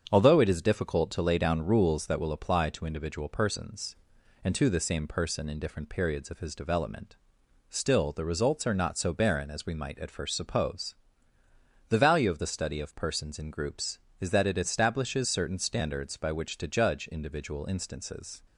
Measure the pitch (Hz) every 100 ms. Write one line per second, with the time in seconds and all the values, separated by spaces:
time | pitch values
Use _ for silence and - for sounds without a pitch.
0 | - 104 120 165 104 85 107 107 - 87
1 | 80 - 85 85 85 80 80 113 87 76
2 | - 78 80 76 - 87 78 - 82 76
3 | 76 78 76 - 104 - - 107 - -
4 | _ - _ _ 95 - 143 85 - 82
5 | 76 - 82 - 76 76 78 - 76 -
6 | 87 73 - - 80 - 76 85 60 53
7 | - - _ _ _ _ _ - - 123
8 | 73 73 80 82 120 151 123 98 85 -
9 | 92 78 110 73 71 76 - 80 69 -
10 | 80 - 71 - 85 123 73 - - -
11 | _ _ _ _ _ - _ _ _ 113
12 | 143 170 110 78 87 - 78 76 73 -
13 | 82 - 76 73 78 76 73 - - -
14 | _ _ 92 104 98 90 87 - 113 123
15 | 127 135 123 - 82 92 - 131 78 71
16 | 69 - 78 80 78 - 85 - 113 73
17 | - 82 73 76 - 73 78 92 - 67
18 | - - - - _